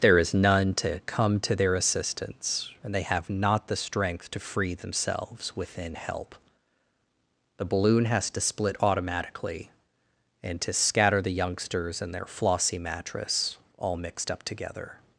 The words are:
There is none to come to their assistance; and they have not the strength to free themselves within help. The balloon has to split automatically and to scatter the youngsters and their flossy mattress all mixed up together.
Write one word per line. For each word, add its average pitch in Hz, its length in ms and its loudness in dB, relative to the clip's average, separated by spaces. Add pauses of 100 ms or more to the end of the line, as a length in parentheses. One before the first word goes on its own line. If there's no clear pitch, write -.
There 95 160 10
is 82 160 4
none 98 420 6
to 82 300 -2
come 104 360 2
to - 140 0
their 95 200 2
assistance; - 960 -4 (120)
and 104 100 -6
they 95 100 -2
have 87 260 -2
not 104 380 0
the 101 80 -2
strength 90 560 -4
to - 80 -6
free 95 340 -2
themselves - 800 -6
within 87 380 -6
help. - 440 -8 (1200)
The 101 80 -4
balloon 107 400 4
has 110 240 0
to 107 100 -6
split - 400 -2
automatically 90 920 -2 (680)
and 85 200 -6
to 107 100 -4
scatter 101 480 4
the 92 120 -2
youngsters 90 680 -4
and 90 140 -8
their 92 100 -8
flossy 92 540 0
mattress - 800 -4 (200)
all 90 200 -2
mixed - 340 -6
up - 100 -6
together. - 580 -10 (180)